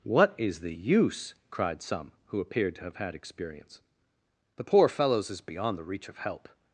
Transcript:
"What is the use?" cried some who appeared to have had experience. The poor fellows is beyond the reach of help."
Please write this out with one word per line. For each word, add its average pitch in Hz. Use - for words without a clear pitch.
"What 175
is 95
the 85
use?" 113
cried 85
some 80
who 104
appeared 92
to -
have 87
had 90
experience. 78
The -
poor 190
fellows 127
is 95
beyond 95
the 82
reach 92
of -
help." -